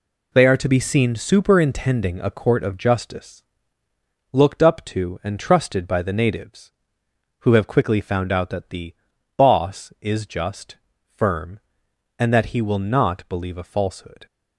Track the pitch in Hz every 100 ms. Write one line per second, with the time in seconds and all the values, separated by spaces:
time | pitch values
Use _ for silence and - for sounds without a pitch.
0 | _ _ _ 127 127 131 135 131 - 151
1 | 123 117 - 196 196 190 151 - 131 123
2 | 95 87 98 - 120 120 101 90 120 117
3 | - - - - _ _ _ _ _ _
4 | _ _ _ 131 139 - 160 160 - -
5 | 90 90 104 101 - 175 - 98 90 90
6 | 90 101 117 73 - - - _ _ _
7 | _ _ _ _ 127 113 98 - - 107
8 | - 98 92 92 90 92 - 90 82 _
9 | _ _ _ - 135 92 90 - - _
10 | 107 110 104 - 87 - - - _ _
11 | _ _ 107 82 82 101 _ _ _ _
12 | _ _ 120 117 110 123 107 101 98 131
13 | 104 87 - 90 90 87 90 104 98 -
14 | - - - _ _